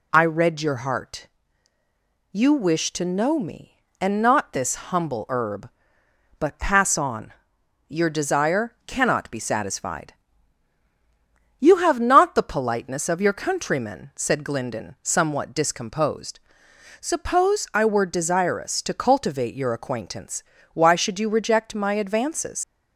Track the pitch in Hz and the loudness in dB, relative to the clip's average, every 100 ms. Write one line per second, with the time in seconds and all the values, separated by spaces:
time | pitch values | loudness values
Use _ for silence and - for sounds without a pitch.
0 | _ 156 165 156 170 151 151 123 135 117 | _ 4 4 2 2 2 -4 -2 -2 -4
1 | - - - _ _ _ _ _ _ _ | -6 -18 -18 _ _ _ _ _ _ _
2 | _ _ _ 190 262 294 185 160 - - | _ _ _ 0 2 4 2 2 -2 -4
3 | 180 185 240 320 160 - - _ _ _ | -2 0 0 0 -4 -10 -20 _ _ _
4 | 190 208 233 285 - 139 123 - - 180 | -2 2 4 2 0 -4 -4 -6 -4 -2
5 | 160 120 - 127 110 101 120 _ _ _ | -2 -4 -2 -2 -2 -6 -10 _ _ _
6 | _ _ _ _ 147 - - 196 190 - | _ _ _ _ -6 -4 2 2 2 -4
7 | 143 110 104 - _ _ _ _ _ 156 | -4 -8 -12 -20 _ _ _ _ _ -4
8 | 170 151 143 147 151 190 233 _ - - | -2 -2 -2 0 0 -2 -4 _ -12 -2
9 | 240 127 - 113 - 107 98 - 95 76 | 0 0 -4 -12 -4 -4 -4 -8 -8 -10
10 | - _ _ _ _ _ _ _ _ _ | -12 _ _ _ _ _ _ _ _ _
11 | _ _ _ _ _ _ 285 370 349 254 | _ _ _ _ _ _ 6 6 4 2
12 | 233 277 349 - - 151 123 117 - 131 | 6 8 8 2 -2 -4 -2 -2 -4 -6
13 | - 170 202 - 339 370 - 151 110 85 | -2 2 2 2 -4 -4 -2 -4 -4 -10
14 | 139 - - 151 147 143 123 113 87 - | -16 -8 -2 -2 0 -4 -4 -8 -12 -12
15 | - - 156 143 110 123 147 - 113 156 | -2 0 0 -2 -4 -4 -4 -4 -10 -2
16 | 147 - - - _ _ _ _ - - | -2 -2 -12 -18 _ _ _ _ -20 -14
17 | - 339 - 359 381 415 - 208 220 202 | -6 -4 0 2 2 0 -2 0 2 2
18 | 190 180 165 180 175 104 - - - - | 0 -2 0 2 2 -2 -4 -6 -6 -2
19 | - 269 196 135 120 120 127 117 - 123 | 2 2 2 -4 -6 -2 -4 -4 -4 -6
20 | 90 107 - - _ _ _ 160 160 175 | -6 -14 -12 -14 _ _ _ 4 4 4
21 | - 196 214 220 202 220 220 214 202 208 | 0 -2 0 0 2 0 0 -4 -2 -2
22 | 196 220 277 330 - - - _ _ | -2 -2 -2 -4 -8 -10 -12 _ _